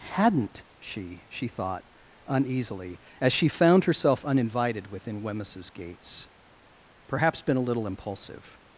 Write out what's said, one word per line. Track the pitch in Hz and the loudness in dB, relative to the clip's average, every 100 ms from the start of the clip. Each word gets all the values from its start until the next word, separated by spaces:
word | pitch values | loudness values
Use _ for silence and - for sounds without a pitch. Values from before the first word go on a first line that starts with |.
| - | -4
Hadn't | - 220 170 101 - - - | 2 4 4 -2 -8 -20 -20
she, | - 110 90 87 - | -12 -10 -10 -12 -14
she | - 120 | -8 -8
thought | - 95 90 - - - - - | -4 -4 -6 -10 -20 -20 -20 -2
uneasily | 135 131 131 117 98 90 87 - - | 0 0 -2 -4 -8 -10 -12 -18 2
as | 131 | 2
she | - 156 | 4 2
found | - 170 185 | 6 6 8
herself | 180 156 147 127 | 6 2 2 2
uninvited | 147 135 113 120 120 110 101 | 2 0 2 0 -2 -2 -8
within | 98 - 104 | -10 -8 -6
Wemyss's | 110 104 101 92 87 | -6 -6 -8 -10 -12
gates, | - 85 90 - - - - - - - - - - - | -12 -12 -10 -10 -10 -12 -20 -20 -20 -20 -20 -20 -20 -6
perhaps | 127 160 - | 2 2 2
been | - 131 | 0 2
a | |
little | 123 117 | 2 0
impulsive | 104 95 - 98 - - - - - | -2 -6 -8 -10 -10 -14 -18 -20 -20